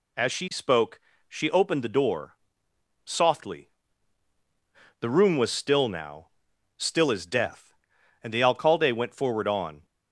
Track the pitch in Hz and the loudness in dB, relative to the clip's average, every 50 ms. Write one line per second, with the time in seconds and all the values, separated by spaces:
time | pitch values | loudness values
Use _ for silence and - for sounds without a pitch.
0 | _ _ _ - 117 131 - - 185 185 - - - - 131 117 113 - - _ | _ _ _ -4 -2 -2 -2 -6 -8 -8 -10 -8 0 2 4 4 2 0 -4 _
1 | _ _ _ _ _ _ - - 151 156 - 185 196 190 175 143 117 113 104 139 | _ _ _ _ _ _ -8 -6 -4 0 2 2 2 2 -2 -4 -4 -2 0 0
2 | 139 113 90 76 67 67 _ _ _ _ _ _ _ _ _ _ _ _ _ _ | 0 0 -2 -4 -8 -14 _ _ _ _ _ _ _ _ _ _ _ _ _ _
3 | _ - - - 175 165 151 - - 104 85 71 - _ _ _ _ _ _ _ | _ -12 -2 2 2 2 2 0 -6 -12 -12 -12 -14 _ _ _ _ _ _ _
4 | _ _ _ _ _ _ _ _ _ _ _ _ _ _ _ _ - _ _ _ | _ _ _ _ _ _ _ _ _ _ _ _ _ _ _ _ -20 _ _ _
5 | - 117 123 175 208 202 165 139 117 104 - - - - 143 143 135 117 92 82 | -6 0 2 4 4 4 4 2 0 0 -2 -6 0 0 2 2 2 0 -4 -8
6 | 78 73 73 78 85 _ _ _ _ _ _ _ _ _ _ _ - - - 165 | -10 -12 -14 -18 -20 _ _ _ _ _ _ _ _ _ _ _ -8 -4 0 0
7 | 160 143 113 92 85 87 123 120 107 - - - _ _ _ _ _ _ _ _ | 2 2 0 -2 -4 -4 -2 -2 -2 -2 -6 -14 _ _ _ _ _ _ _ _
8 | _ _ _ _ - 117 107 120 127 127 123 - - 156 160 160 156 135 117 113 | _ _ _ _ -12 -6 -2 2 2 2 2 2 2 2 2 4 2 0 0 -2
9 | 120 117 _ - 139 127 113 110 98 101 104 101 87 80 76 73 _ _ _ _ | -4 -6 _ -4 -4 -2 -2 0 0 0 0 -2 -4 -6 -10 -16 _ _ _ _
10 | _ _ | _ _